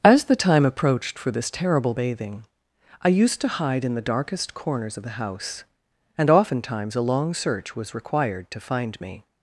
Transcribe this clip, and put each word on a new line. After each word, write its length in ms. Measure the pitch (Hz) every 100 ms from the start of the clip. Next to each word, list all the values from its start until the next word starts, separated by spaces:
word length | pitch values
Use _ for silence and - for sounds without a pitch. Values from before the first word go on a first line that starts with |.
As 200 | 202 277
the 120 | -
time 300 | 262 185 151
approached 540 | 139 - 151 123 - -
for 100 | 135
this 220 | 107 -
terrible 420 | - 180 151 123
bathing, 540 | 117 123 117 104 104 - _ _ _ _ -
I 80 | 180
used 320 | 185 240 -
to 80 | 277
hide 340 | - 147 131
in 120 | 123
the 60 | 120
darkest 520 | 110 117 143 190 -
corners 440 | - - 131 110 107
of 60 |
the 160 | 110 107
house, 440 | 107 92 - - - _ _ _ _ -
and 120 | 151
oftentimes 680 | 165 208 127 113 110 107
a 60 | 120
long 320 | 120 131 160
search 420 | 170 135 104 -
was 180 | - 107
required 560 | 113 - 151 127 92 92
to 100 | 107
find 380 | - 127 117 104
me. 240 | 95 101 _ _